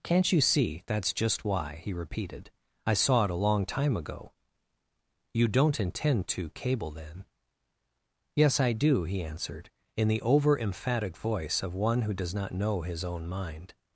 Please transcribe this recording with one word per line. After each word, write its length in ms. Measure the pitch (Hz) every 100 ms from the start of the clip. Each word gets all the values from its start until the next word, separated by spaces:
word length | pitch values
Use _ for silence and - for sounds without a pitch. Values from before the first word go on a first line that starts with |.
'Can't 280 | - 180 185
you 100 | 170
see 420 | - - 98 82 -
that's 260 | 107 -
just 320 | - 113 -
why?' 360 | 104 95 76 80
he 100 | -
repeated. 560 | 87 82 - 98 - - _ _ _
'I 80 | -
saw 300 | 107 - 127
it 60 | 101
a 40 |
long 300 | 87 104 104
time 300 | 95 - 143
ago. 360 | 98 73 - - _ _ _ _ _ _ _ _ _ _
You 140 | 113 117
don't 320 | 120 156 147
intend 480 | 92 - 151 120 -
to 200 | - 82
cable 420 | - 123 123 80
then?' 340 | 76 78 80 - _ _ _ _ _ _ _ _ _ _
'Yes, 240 | - 147 -
I 140 | 127
do,' 300 | 113 147 117
he 180 | 82 98
answered, 460 | 80 78 - - - _ _
in 120 | - 110
the 140 | 110
over 360 | 113 143 147 143
emphatic 580 | 107 - - 120 101
voice 460 | 85 113 104 80 -
of 140 | 92
one 280 | 92 107 120
who 100 | 107
does 200 | 98 87
not 180 | 101 98
know 280 | 92 107 98
his 220 | 80 82
own 240 | 90 87 85
mind. 460 | 92 87 80 87 - _